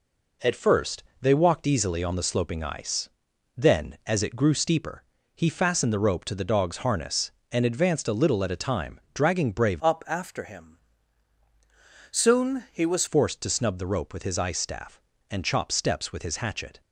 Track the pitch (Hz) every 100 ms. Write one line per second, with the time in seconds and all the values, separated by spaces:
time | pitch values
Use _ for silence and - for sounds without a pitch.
0 | _ _ _ _ 123 - 220 107 71 -
1 | - _ 131 143 175 156 143 135 101 85
2 | 90 90 - 101 85 82 78 50 - -
3 | - _ _ _ _ - 147 90 71 -
4 | - 110 98 117 147 143 - 165 - -
5 | _ _ _ - 165 - 180 175 127 104
6 | 104 90 - 98 95 107 90 - 127 95
7 | - - - _ _ 123 120 117 180 160
8 | - 107 160 104 95 90 - 113 64 -
9 | _ - 151 185 135 101 113 82 160 160
10 | - 165 180 - 90 95 80 78 _ _
11 | _ _ _ _ _ _ _ _ - -
12 | - - 226 247 254 269 - - 165 175
13 | - 151 107 - 107 - 113 90 92 98
14 | 71 90 101 90 90 85 - 71 - -
15 | _ _ _ 101 - 131 - - - 87
16 | - 85 87 - 113 - - - _